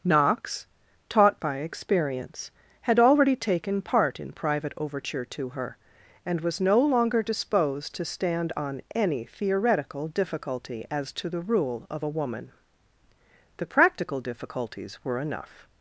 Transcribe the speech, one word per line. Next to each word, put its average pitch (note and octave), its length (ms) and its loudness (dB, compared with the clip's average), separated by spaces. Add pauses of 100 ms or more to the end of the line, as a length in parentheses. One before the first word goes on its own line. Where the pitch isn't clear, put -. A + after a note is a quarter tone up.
Knox, D#3+ 600 2 (440)
taught G#3 300 6
by C#3 180 -4
experience, D3 920 -2 (300)
had A3+ 180 4
already C4+ 360 6
taken G3 460 -2
part F3+ 380 2
in C#3+ 120 -10
private D3 460 -4
overture C#3+ 480 -6
to C3 240 -8
her, B2+ 280 -8 (480)
and F3 160 -2
was E3 200 -2
no G3 180 4
longer A#3+ 420 2
disposed D#3 760 -2
to E3+ 100 -6
stand E3+ 500 -2
on C#3 260 -6 (140)
any D#3+ 300 0
theoretical F#3+ 800 0
difficulty C3+ 840 -4
as C#3+ 240 -4
to - 160 -8
the E3+ 120 -4
rule D#3+ 480 -2
of D3+ 160 -6
a D3+ 60 -2
woman. C3+ 420 -6 (1040)
The F3 80 -4
practical F3 560 2
difficulties A#2 800 -8
were B2 160 -2
enough. - 480 -8 (140)